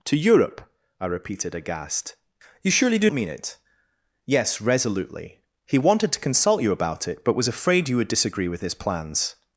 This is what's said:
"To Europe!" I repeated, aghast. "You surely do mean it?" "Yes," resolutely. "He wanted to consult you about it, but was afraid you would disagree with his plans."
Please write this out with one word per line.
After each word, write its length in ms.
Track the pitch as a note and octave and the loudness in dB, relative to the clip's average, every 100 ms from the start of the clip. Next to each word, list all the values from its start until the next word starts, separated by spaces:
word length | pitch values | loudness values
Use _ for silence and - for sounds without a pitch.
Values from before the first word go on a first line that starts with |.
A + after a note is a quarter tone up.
"To 120 | - D3+ | 0 0
Europe!" 500 | F#3+ G3+ G2 - - _ _ _ | 6 6 4 -2 -20 _ _ _
I 60 | |
repeated, 480 | F#2 F2 - G2 F2+ | -4 -4 -6 -8 -6
aghast. 600 | E2+ D#2 E2 D2 - - - _ _ - _ | -8 -8 -8 -6 -8 -8 -18 _ _ -20 _
"You 80 | F#3+ | 0
surely 260 | - B3+ A3+ | 2 2 4
do 120 | G#3+ | 2
mean 180 | D3 F#2 | 2 -4
it?" 280 | B1+ - - _ _ _ _ _ _ - | -6 -12 -14 _ _ _ _ _ _ 0
"Yes," 340 | C3+ A2 - | 2 2 -2
resolutely. 800 | G#2+ B2+ B2 F#2+ E2+ D#2 E2 _ _ _ _ | 0 0 0 -2 -6 -10 -14 _ _ _ _
"He 120 | C#3 | 2
wanted 340 | D3+ G#3+ F#3+ | 4 4 0
to 80 | - | -2
consult 420 | C#3+ B2+ G#3 G#3+ | -2 2 2 2
you 100 | A2+ | 2
about 360 | F2+ E2 D#2+ - | 0 -2 -4 -8
it, 160 | D#2+ | -2
but 120 | - A#2 | -2 0
was 120 | A#2+ | -2
afraid 400 | - - F3+ D3 | -2 2 2 2
you 80 | B2 | -2
would 140 | G#2+ | 0
disagree 400 | A2 G#2+ - F2+ | 0 0 -2 -4
with 120 | F2 | -4
his 120 | F2+ | -6
plans." 640 | - - F2 D#2 D#2 - - _ | -4 -4 -4 -4 -6 -6 -10 _